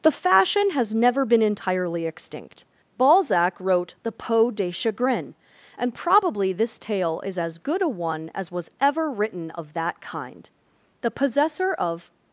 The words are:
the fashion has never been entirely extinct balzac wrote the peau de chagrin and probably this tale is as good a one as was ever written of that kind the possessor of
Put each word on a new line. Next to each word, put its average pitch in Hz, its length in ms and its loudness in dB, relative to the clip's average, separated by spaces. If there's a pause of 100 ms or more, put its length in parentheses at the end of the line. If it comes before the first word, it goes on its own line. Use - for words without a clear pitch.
the 311 80 6
fashion 381 600 2
has 233 240 -2
never 240 300 2
been 226 180 4
entirely 185 640 -2
extinct - 580 -12 (320)
balzac 254 600 4
wrote 180 440 0
the 226 80 -4
peau 226 380 2
de 202 220 -4
chagrin 214 640 -2 (420)
and 247 160 -2
probably 285 600 2
this 208 260 -2
tale 180 460 -2
is 185 120 -6
as 165 200 -4
good 320 240 -2
a 349 80 2
one 160 440 -4
as 185 180 -8
was 175 180 -6 (100)
ever 285 320 0
written 196 400 -4
of 151 220 -10
that 165 260 -4
kind - 500 -12 (520)
the - 100 -2
possessor 294 600 0
of 170 380 -4 (220)